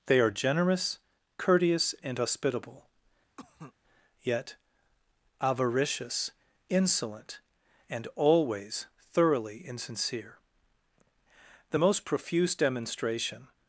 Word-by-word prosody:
They 130 -1 +6
are 115 -3 +5
generous, 175 - +1 0.4
courteous, 175 -3 +4
and 130 -3 -5
hospitable, 120 -2 -2 1.3
yet - - -3 0.8
avaricious, 130 -1 0 0.4
insolent, 175 - +1 0.5
and 115 -1 -6
always 145 -10 +2 0.3
thoroughly 120 -11 +2
insincere. 120 -3 -5 1.3
The 155 - +1
most 185 +6 +4
profuse 170 +4 0
demonstration 115 -5 -2
130 Hz, 75 wpm, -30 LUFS, 115-170 Hz, 1.3 s, They